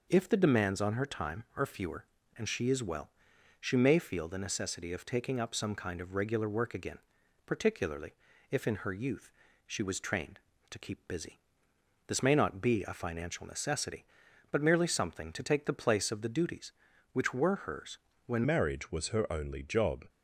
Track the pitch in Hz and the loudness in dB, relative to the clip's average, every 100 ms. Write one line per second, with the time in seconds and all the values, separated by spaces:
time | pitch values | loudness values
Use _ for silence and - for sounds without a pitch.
0 | _ 180 - 214 175 117 101 95 104 113 | _ 4 6 4 6 6 4 2 0 0
1 | 139 - 76 95 - - 139 - 87 78 | -4 -4 -6 -6 -10 -6 -4 -2 -4 -6
2 | - _ _ - 107 - 120 131 104 76 | -14 _ _ -8 -6 -2 0 0 -2 -6
3 | - _ _ _ _ _ - 127 131 165 | -8 _ _ _ _ _ 0 6 8 6
4 | - 90 80 95 98 - 98 - 87 87 | 2 -4 -4 -6 -4 -4 -4 -6 -6 -8
5 | - 123 131 127 117 - 107 104 92 87 | -2 -4 -2 -4 -2 -4 -4 -4 -6 -8
6 | 92 98 107 113 107 104 117 95 85 76 | -4 -2 0 0 0 -2 -2 -4 -8 -12
7 | _ _ _ _ - 156 220 - 82 73 | _ _ _ _ -6 0 0 2 -4 -4
8 | 78 _ _ _ _ 139 - 107 104 95 | -10 _ _ _ _ -2 0 -2 -4 -4
9 | 131 92 - _ _ _ _ - 95 92 | -4 -6 -10 _ _ _ _ -4 -2 -2
10 | - 101 76 95 _ _ _ - - - | -2 -2 -4 -12 _ _ _ -14 -10 -10
11 | - 87 - _ _ _ _ _ _ _ | -6 -8 -8 _ _ _ _ _ _ _
12 | - 107 127 147 95 95 120 110 - - | -4 2 4 6 4 2 2 2 0 -6
13 | 90 82 87 - 87 - - 143 - - | -6 -6 -6 -8 -10 -6 -4 -2 -4 -8
14 | _ _ _ - _ 151 151 165 170 - | _ _ _ -20 _ 2 4 4 4 0
15 | 90 - 80 - 131 147 147 147 - 104 | -2 -4 -10 -8 0 2 2 0 2 4
16 | - 107 113 123 170 - - _ _ _ | 2 -2 -2 0 -2 -4 -14 _ _ _
17 | _ 127 - 127 170 196 - 73 - - | _ -2 -2 2 0 0 -4 -8 -10 -18
18 | _ _ - 120 131 160 82 69 - 82 | _ _ -2 0 2 4 2 0 -4 -6
19 | - 110 - 80 71 69 69 110 98 65 | -2 -2 0 -2 -4 -6 -2 0 2 -2
20 | - _ | -10 _